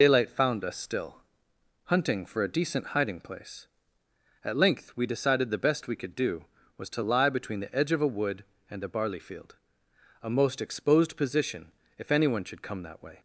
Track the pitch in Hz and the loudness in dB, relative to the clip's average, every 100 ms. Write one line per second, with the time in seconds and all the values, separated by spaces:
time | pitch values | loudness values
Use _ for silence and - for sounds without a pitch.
0 | 143 131 113 - 131 113 92 - - 107 | 8 6 4 0 0 0 -6 -8 -6 -4
1 | 82 - _ _ _ _ _ _ - 180 | -4 -12 _ _ _ _ _ _ 0 2
2 | 170 101 90 110 98 160 170 135 - 143 | 2 -2 -2 -2 0 0 -2 -4 -2 -2
3 | 123 87 - 90 - - - _ _ _ | -2 -6 -12 -14 -14 -20 -20 _ _ _
4 | _ _ _ _ - 120 190 139 - - | _ _ _ _ -4 4 4 2 -6 -4
5 | 120 117 139 131 123 104 143 147 - 117 | -4 0 2 2 2 2 0 0 -6 -8
6 | 92 85 123 85 - _ _ - 95 - | -8 -2 -2 -2 -10 _ _ -14 -8 -4
7 | 104 120 139 127 - 104 101 127 147 160 | 0 2 2 0 -4 -6 -4 -2 0 2
8 | 147 104 104 98 - _ _ 101 95 110 | 0 0 -4 -4 -12 _ _ -10 -6 -2
9 | 110 90 - 87 - - _ _ _ _ | -2 -4 -10 -14 -14 -20 _ _ _ _
10 | _ _ 113 120 139 - 107 - - 156 | _ _ -4 2 2 0 -8 -2 4 6
11 | 165 - 135 147 139 85 82 _ _ - | 4 0 0 0 -2 -8 -16 _ _ -16
12 | - 147 151 110 90 - - 98 85 80 | 0 2 2 0 -4 -12 -8 -8 -8 -14
13 | 87 82 | -16 -16